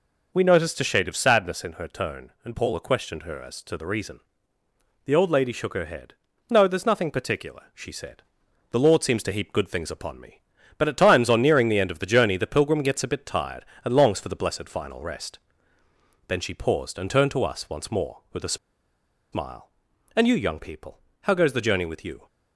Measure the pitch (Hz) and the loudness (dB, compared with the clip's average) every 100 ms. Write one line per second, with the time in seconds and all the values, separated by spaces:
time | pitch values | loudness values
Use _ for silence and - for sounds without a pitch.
0 | _ _ _ 180 180 175 160 - 135 104 | _ _ _ 2 6 6 4 -4 0 0
1 | 90 - 131 117 85 78 90 - 82 - | 0 0 4 4 2 -8 -10 -10 -12 -6
2 | 87 67 65 _ - 117 120 82 - 123 | -6 -6 -16 _ -14 -4 -2 -2 -2 -2
3 | - 82 80 71 64 - - 85 80 110 | -2 -12 -10 -12 -12 -16 -12 -10 -6 -6
4 | 95 71 _ _ _ _ _ _ _ _ | -6 -16 _ _ _ _ _ _ _ _
5 | - 147 185 147 123 113 104 95 80 78 | 0 2 4 2 0 -4 -6 -6 -8 -12
6 | 60 _ _ _ _ 226 190 180 233 202 | -14 _ _ _ _ 4 4 2 -2 -2
7 | 165 131 - 104 78 62 _ - - - | -2 -4 -4 -6 -6 -16 _ -18 -14 -12
8 | - - _ _ _ _ _ 120 147 160 | -14 -18 _ _ _ _ _ 4 6 4
9 | - 113 - 101 - 107 95 92 78 82 | 2 -2 -2 -6 -2 -2 -2 -6 -6 -10
10 | 78 64 60 _ _ _ _ _ 151 135 | -10 -12 -20 _ _ _ _ _ -4 4
11 | 202 147 120 117 135 147 113 104 92 85 | 6 6 6 4 6 4 4 2 0 -4
12 | 92 120 113 92 - 147 143 156 135 - | 2 4 4 0 0 0 2 0 0 -4
13 | 123 139 - 87 69 64 _ - 120 127 | -4 -6 -4 -4 -4 -10 _ -12 0 4
14 | 131 95 - 92 90 - 82 85 71 64 | 4 2 -8 -4 -4 -4 -10 -10 -10 -12
15 | 80 67 - - _ _ _ _ _ _ | -10 -10 -14 -16 _ _ _ _ _ _
16 | _ _ - 92 - 90 - 82 64 - | _ _ -8 -6 -6 -4 -2 -2 -4 -10
17 | 95 131 139 139 87 - - 78 - 104 | -2 0 0 0 -4 -6 -10 -10 -4 -4
18 | 69 - _ 87 90 - _ _ _ _ | -4 -10 _ -10 -8 -8 _ _ _ _
19 | _ _ _ 98 65 58 - _ _ _ | _ _ _ -8 -8 -14 -20 _ _ _
20 | _ - 233 226 92 78 - 78 - - | _ 0 2 2 0 -4 -12 -14 -16 -20
21 | _ _ - 185 156 120 110 95 85 78 | _ _ 0 2 2 2 2 0 0 -6
22 | 85 65 _ _ _ | -12 -14 _ _ _